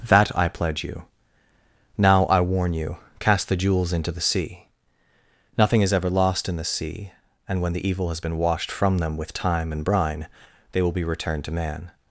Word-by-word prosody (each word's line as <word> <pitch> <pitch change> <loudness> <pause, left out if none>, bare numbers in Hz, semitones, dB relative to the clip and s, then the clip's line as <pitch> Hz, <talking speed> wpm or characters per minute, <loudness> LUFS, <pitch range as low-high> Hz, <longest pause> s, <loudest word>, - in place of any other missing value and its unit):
That 105 0 +6
I 85 0 +3
pledge 80 -3 -3
you. - - -9 0.9
Now, 95 -1 +6
I 95 -1 +5
warn 90 -1 0
you; 80 -1 -5 0.2
cast - - +3
the 95 - +2
jewels 90 -1 +1
into 85 0 -1
the 85 0 0
sea. - - -2 0.9
"Nothing 110 0 +5
is 100 0 +2
ever 95 -1 +2
lost 95 0 +1
in 90 - -2
the 80 - -6
sea, 90 +4 -4 0.4
and 95 -2 -2
when 85 -1 -1
the 90 +2 -3
evil 95 -2 -1
has 85 -1 -4
been 80 -1 -4
washed 85 +1 0
from 95 -2 +1
them 80 -3 -2
with 80 +1 -7
time 85 -2 -2
and 75 0 -5
brine, 80 -6 0 0.4
they 95 - 0
will 90 -1 +1
be 90 - -2
returned 80 -2 -4
to - - -8
man. 80 0 -5
90 Hz, 200 wpm, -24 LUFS, 80-95 Hz, 0.9 s, That